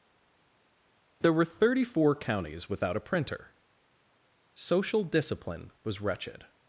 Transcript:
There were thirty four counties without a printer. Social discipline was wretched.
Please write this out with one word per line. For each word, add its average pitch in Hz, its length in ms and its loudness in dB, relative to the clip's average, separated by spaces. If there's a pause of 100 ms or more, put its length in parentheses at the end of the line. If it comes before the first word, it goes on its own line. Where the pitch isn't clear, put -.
(1200)
There 170 100 6
were 165 140 4
thirty 254 380 2
four 151 320 4
counties 85 520 -4
without 95 280 -2
a 107 40 -2
printer. - 520 -4 (1040)
Social 202 480 0
discipline 92 680 -4 (140)
was 101 160 -6
wretched. 104 460 -6 (220)